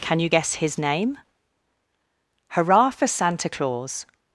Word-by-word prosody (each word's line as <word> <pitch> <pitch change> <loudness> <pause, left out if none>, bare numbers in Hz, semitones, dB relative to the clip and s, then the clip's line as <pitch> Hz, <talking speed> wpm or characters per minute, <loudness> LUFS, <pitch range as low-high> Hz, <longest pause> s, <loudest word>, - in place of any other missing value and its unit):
Can 165 0 0
you 170 0 0
guess 165 -1 +2
his 155 -1 -3
name? 165 - -1 1.3
"Hurrah 190 +9 +5
for 275 +2 -1
Santa 175 -6 -1
Claus!" 135 -5 -5
165 Hz, 125 wpm, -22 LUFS, 150-190 Hz, 1.3 s, Hurrah